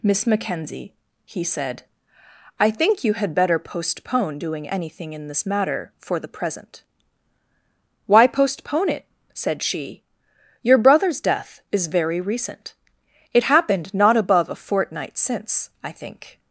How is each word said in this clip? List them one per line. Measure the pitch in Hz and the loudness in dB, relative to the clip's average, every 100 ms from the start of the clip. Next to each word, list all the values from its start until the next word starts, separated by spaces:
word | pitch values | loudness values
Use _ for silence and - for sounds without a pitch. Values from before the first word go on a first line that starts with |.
"Miss | 202 196 | 2 0
Mackenzie," | 233 220 - 170 156 131 202 _ _ _ | 2 0 -2 -8 -8 -10 -14 _ _ _
he | _ - | _ -6
said, | 170 - 139 123 _ _ _ _ - - - _ | -6 -4 -6 -8 _ _ _ _ -20 -20 -20 _
"I | 214 | 0
think | 220 339 403 | 2 0 2
you | 220 | 0
had | 208 202 | 0 -2
better | 156 180 165 | 2 2 2
postpone | - 170 160 - - 247 175 147 | -2 -8 -6 -8 -4 -2 -2 -4
doing | 160 156 151 | -6 -6 -6
anything | 190 165 - 160 | -6 -6 -10 -10
in | 156 147 | -10 -8
this | 143 190 | -6 -4
matter | 202 175 131 87 _ | -2 -2 -4 -8 _
for | - 170 | -6 -6
the | - | -6
present." | - 170 - - - _ _ _ _ _ _ _ _ _ _ _ _ - | -6 -6 -6 -16 -20 _ _ _ _ _ _ _ _ _ _ _ _ 4
"Why | 208 247 | 6 6
postpone | - 277 - - 302 370 | 4 0 -2 -4 -2 -2
it?" | 156 _ _ _ | -4 _ _ _
said | - - 151 | -8 -6 -4
she. | - 170 139 - _ _ _ _ _ _ | -6 -6 -8 -14 _ _ _ _ _ _
"Your | 226 254 | 4 6
brother's | 254 311 381 285 | 8 6 4 0
death | 190 131 - - _ | -2 -2 -4 -20 _
is | 202 170 | -4 0
very | 175 160 175 | 0 0 -2
recent. | 185 233 - - - _ _ _ _ _ _ | -4 -4 -6 -12 -18 _ _ _ _ _ _
It | 240 | 2
happened | - 196 - 185 170 | 4 2 4 -2 -2
not | 196 208 233 | 4 4 4
above | 190 185 160 | 4 2 2
a | |
fortnight | 139 - 196 - 156 139 - | -6 -2 -2 -2 -6 -10 -8
since, | - 240 - - - _ | -6 -6 -6 -10 -10 _
I | 143 | -14
think." | - - - - _ _ | -12 -14 -14 -20 _ _